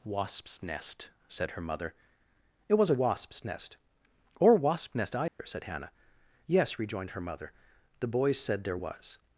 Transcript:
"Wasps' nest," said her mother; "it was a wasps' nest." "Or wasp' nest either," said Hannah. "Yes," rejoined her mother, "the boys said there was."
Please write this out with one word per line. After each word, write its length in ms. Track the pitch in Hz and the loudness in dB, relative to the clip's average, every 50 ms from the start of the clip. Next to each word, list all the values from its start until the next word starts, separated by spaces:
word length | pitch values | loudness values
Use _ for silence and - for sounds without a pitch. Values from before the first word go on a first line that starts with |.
| - | -6
"Wasps' 600 | 107 101 101 98 92 - - - - - - - | -4 -2 -2 -2 -2 -4 -8 -8 -8 -10 -8 -6
nest," 480 | 87 78 76 - - - - - - _ _ _ | -6 -6 -6 -6 -8 -8 -10 -12 -14 _ _ _
said 240 | _ - - 92 - | _ -4 -4 -4 -4
her 100 | - - | -4 -6
mother; 320 | 85 80 78 - 87 82 _ _ _ _ _ _ _ _ _ _ _ _ _ _ _ | -4 -4 -4 -4 -4 -8 _ _ _ _ _ _ _ _ _ _ _ _ _ _ _
"it 60 | - 208 | 2 4
was 160 | 208 208 165 | 6 6 6
a 60 | 147 | 6
wasps' 500 | 127 131 120 104 - - - - - - | 4 4 2 2 0 -4 -8 -10 -10 -8
nest." 320 | 107 85 - - - - _ _ _ _ _ _ _ _ _ _ _ _ - | -8 -8 -8 -10 -14 -14 _ _ _ _ _ _ _ _ _ _ _ _ 6
"Or 160 | 170 220 240 | 8 8 8
wasp' 400 | 185 139 143 170 165 - - - | 8 4 2 0 0 -6 -6 -2
nest 200 | 120 101 - - | -2 -2 -2 -2
either," 300 | 127 147 170 _ - - | -4 -4 -4 _ -8 -12
said 200 | - - - - | -10 -8 -8 -8
Hannah. 260 | - 87 71 71 - _ _ _ - _ _ _ _ _ _ _ | -8 -8 -8 -10 -12 _ _ _ -20 _ _ _ _ _ _ _
"Yes," 320 | - 165 185 147 - - - | 2 4 4 4 2 0 -4
rejoined 320 | 113 107 113 98 95 92 | -4 -4 -4 -6 -6 -6
her 100 | - 95 | -6 -6
mother, 320 | 87 87 80 - 78 - _ - - - - _ _ _ _ _ | -6 -6 -6 -8 -10 -14 _ -20 -20 -20 -20 _ _ _ _ _
"the 80 | 127 120 | -4 0
boys 300 | 113 123 135 143 135 - | 2 2 4 4 2 2
said 240 | - - 104 98 95 | 0 0 -2 0 0
there 120 | 98 90 | -4 -4
was." 440 | 90 87 80 - - - - - - _ _ _ | -2 -4 -6 -8 -10 -12 -16 -16 -16 _ _ _